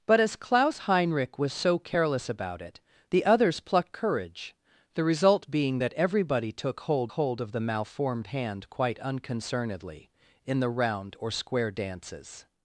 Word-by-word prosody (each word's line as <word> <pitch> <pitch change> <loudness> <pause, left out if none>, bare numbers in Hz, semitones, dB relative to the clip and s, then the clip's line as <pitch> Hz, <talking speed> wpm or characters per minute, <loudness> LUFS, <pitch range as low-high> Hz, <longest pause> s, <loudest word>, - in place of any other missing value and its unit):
But 225 +1 +7
as 220 -2 +3
Klaus 265 +5 +3
Heinrich 170 - +1
was 140 -1 -1
so 175 -1 +3
careless 155 -7 0
about 95 -6 -6
it, 85 0 -15 0.3
the 180 - +4
others 215 -5 +6
plucked 180 -2 0
courage, 90 - -4 0.4
the 165 - +1
result 170 +2 +4
being 140 -3 0
that 125 -1 -1
everybody 160 - +1
took 130 +2 -5
hold 130 -8 -1
hold 130 -2 -2
of 115 -4 -6
the 120 - -3
malformed 115 +2 -3
hand 110 -8 -6
quite 125 -4 -2
unconcernedly 120 -6 -6 0.3
in 135 0 -1
the 125 -1 +1
round 110 -6 -2
or 115 - -5
square 115 +1 -1
dances. 95 -3 -10
130 Hz, 155 wpm, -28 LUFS, 115-165 Hz, 0.4 s, But